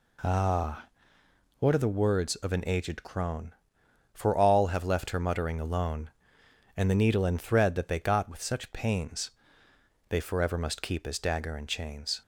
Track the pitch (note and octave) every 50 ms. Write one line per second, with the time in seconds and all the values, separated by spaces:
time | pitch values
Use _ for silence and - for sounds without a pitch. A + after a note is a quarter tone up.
0 | _ _ _ - - F#2 F#2 F#2+ F#2+ F#2+ F2+ F2 E2 D#2 D#2 - - _ _ _
1 | _ _ _ _ _ _ _ _ _ _ _ _ - C#3 D3 D3 B2+ A2 G2 G2
2 | G#2 G#2 G2+ F#2+ F2 - - - - F#2+ F#2 F2+ - - F#2 F2+ - - E2+ -
3 | _ - - F#2+ F2+ E2+ D#2+ D#2+ E2 E2 - _ _ _ _ _ _ _ _ _
4 | _ _ _ - - G#2+ G2 F2+ G2+ G2+ G2+ G2+ G2+ F2+ F2 F2+ E2+ F#2 F#2 F2
5 | - - - F2+ F2 F2+ F2 F2+ E2+ E2 E2 D#2+ D#2 D#2+ F2 F2+ F2 E2 D#2 D#2
6 | D#2 - _ _ _ _ _ _ _ _ _ _ _ _ _ - F#2+ F#2+ F#2+ G2+
7 | A2 A2+ G#2+ G2+ F#2+ F2+ F2 E2+ - - A2+ A2+ G#2+ F#2+ F2 F2 E2+ - F2 D#2+
8 | - G2 G#2 G#2 F#2+ - E2+ - - - B2 B2 - - - - - A2+ G#2 F#2
9 | D#2 - - - - - _ _ _ _ _ _ _ _ _ _ _ _ _ _
10 | _ _ - E2+ - - F#2+ F2+ F2 F2 F2+ E2+ E2 D#2 - - - - F#2 D#2+
11 | - D2 C#2+ - - F2 D#2+ D#2+ D#2+ E2 D#2 D2 D2 D2+ - - E2+ D#2 D2 D2
12 | C#2+ - - - _